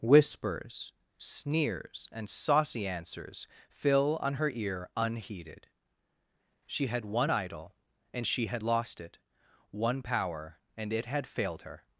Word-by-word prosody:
Whispers, 145 +6 +5 0.2
sneers, 150 +1 -1
and 110 -2 -7
saucy 145 -8 +4
answers 90 -3 -6 0.2
fill 140 +2 +4
on 140 0 0
her 150 +2 +2
ear 100 -7 -4
unheeded. 110 -8 -4 1.0
She 140 - 0
had 120 -2 -2
one 115 +6 +2
idol, 95 -4 -2 0.4
and 120 -2 -2
she 115 +2 +3
had 120 0 -3
lost 115 0 +1
it; 85 0 -13 0.5
one 115 +6 0
power, 85 -10 -2 0.2
and 110 -1 -4
it 115 +2 0
had 145 +3 -1
failed - - -3
her. - - -13
115 Hz, 130 wpm, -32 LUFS, 105-140 Hz, 1.0 s, Whispers